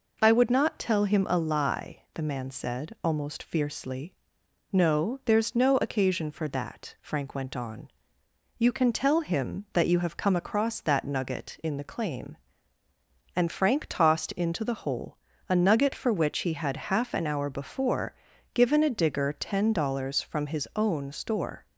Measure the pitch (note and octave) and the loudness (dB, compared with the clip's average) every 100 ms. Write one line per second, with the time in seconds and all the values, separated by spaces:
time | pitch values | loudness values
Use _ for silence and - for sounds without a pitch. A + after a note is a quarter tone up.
0 | _ _ A3 A3+ A#3+ B3+ D4+ - - G#3 | _ _ 4 6 4 4 2 -2 0 2
1 | G3+ G3 F#3+ F3 D#3+ D3+ C#3 - - - | 4 2 2 0 2 0 0 -2 -6 -14
2 | _ - D3+ C#3 C3 - B2+ B2 D#3 - | _ -6 -4 -4 -6 -6 -4 -4 -8 -4
3 | E3 D3+ D3 - - E3 D3 - B2+ C3 | -2 0 -4 -8 -4 -2 -2 -4 -6 -6
4 | D#3+ _ _ _ _ _ _ F#3 E3+ D3+ | -8 _ _ _ _ _ _ 2 4 2
5 | F#3 C4+ - A3 A3 A#3 C4 C4+ - A3 | 0 -4 2 2 2 2 4 2 0 0
6 | F#3+ F3+ D#3 - D#3 C3+ A2 - - - | 0 0 -6 -4 -4 -4 -6 -10 -16 -18
7 | - D3 C#3 C#3 C3 C3 A#2 A2 C3+ _ | -6 -4 -4 -6 -6 -6 -6 -10 -14 _
8 | _ _ _ _ _ _ A#3+ - B3 A3+ | _ _ _ _ _ _ 0 2 0 2
9 | C#4 D#4 D4 D#3 A2 F3 - F3+ - F3 | 2 2 2 -2 0 -6 -2 0 2 2
10 | E3+ - G3+ F3+ - G#3 A3+ - - C#3+ | 0 -2 0 0 -2 -2 -2 -2 0 0
11 | - C#3 C3 B2+ - - D#3+ C#3+ D3 - | 0 -4 -2 -6 -8 -6 -4 -4 -6 -4
12 | G#3 B2+ - D3+ _ _ _ _ _ _ | -4 -4 -10 -14 _ _ _ _ _ _
13 | _ _ _ - E3+ - F#3+ C#4+ - - | _ _ _ -2 -2 2 2 2 -2 2
14 | D#3+ D#3+ - - E3+ E3+ G#3+ A3+ D3 B2 | 4 4 -2 -2 -2 -2 -4 -4 -4 -4
15 | - _ _ _ _ F3+ F3+ A3+ C#4 - | -6 _ _ _ _ 4 6 4 2 0
16 | B3+ F#3+ D3+ - E3+ D3+ D#3 C3+ - G3 | -2 2 0 0 -4 -2 -2 -4 -2 -2
17 | B3+ - D#3+ D3 C#3+ C3+ - - C4 C3 | 0 -2 -2 -2 -4 -6 -8 -2 0 0
18 | G2 _ _ _ _ - A#3+ D4+ D#4 A#3 | -2 _ _ _ _ 2 4 4 2 2
19 | D#3+ C#3+ C#3 - - G3 G#3+ G3+ C#3+ C3+ | 0 2 -2 -4 -4 0 2 2 0 0
20 | C3+ - - D3+ C#3+ D#3 - - A3 D#3 | -2 -4 -4 -4 -2 -4 -4 -2 0 0
21 | C#3 - - G#3+ C3+ - _ | -4 -8 -4 -2 -2 -8 _